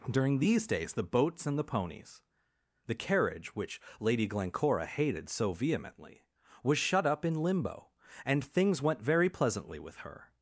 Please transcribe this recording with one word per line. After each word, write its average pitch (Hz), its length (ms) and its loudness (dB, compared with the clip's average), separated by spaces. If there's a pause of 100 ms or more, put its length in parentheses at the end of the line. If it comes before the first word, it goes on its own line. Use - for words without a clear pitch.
During 135 300 4
these 214 260 4
days 82 280 -2
the 113 100 -2
boats 127 420 2
and 147 140 0
the 151 40 -2
ponies, - 600 -6 (640)
the 113 80 -2
carriage 95 600 0
which - 260 -6 (180)
Lady 110 280 2
Glencora 98 600 0
hated 107 420 -2
so 101 240 0
vehemently 104 680 -6 (380)
was 143 160 2
shut 185 280 2
up 147 200 2
in 165 100 0
limbo, 165 540 -2 (340)
and 139 200 2
things 180 380 2
went 151 200 0
very 165 260 2
pleasantly 95 520 -2
with 76 180 -12
her. - 340 -16 (100)